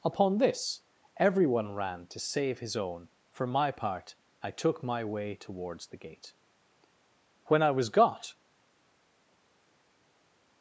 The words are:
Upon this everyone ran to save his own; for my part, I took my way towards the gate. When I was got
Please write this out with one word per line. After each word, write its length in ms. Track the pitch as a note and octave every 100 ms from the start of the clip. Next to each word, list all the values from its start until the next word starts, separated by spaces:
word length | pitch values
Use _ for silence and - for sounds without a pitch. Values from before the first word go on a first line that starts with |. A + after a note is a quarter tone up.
Upon 360 | E3 - G3 G#3
this 420 | C4 - - - _ _ _ -
everyone 580 | G3 F#3+ D#3+ A#2 G#2+
ran 320 | G2+ F#2+ F2 F2+
to 100 | -
save 400 | - D3 C3+ A#2+
his 160 | A2+
own; 340 | A2 F#2+ E2+ E2+ _ _
for 160 | -
my 240 | B2 C3 D3
part, 460 | - G#2+ F2+ - - _ _
I 80 | G2+
took 320 | - D#3+ D#3+
my 220 | B2+ A#2+
way 320 | A2 G#2 G#2
towards 540 | G2 - F#2+ F2+ E2 -
the 80 | -
gate. 360 | E2 D#2 - _ _ _ _ _ _ _ _ _ _ _ -
When 160 | D#3
I 80 | D3+
was 180 | C3 A#2
got 480 | G3 A3+ - - - _ _ _ _ _ _ _ _ _ _ _ _ _ _ _ _ _ _ _ _ _ _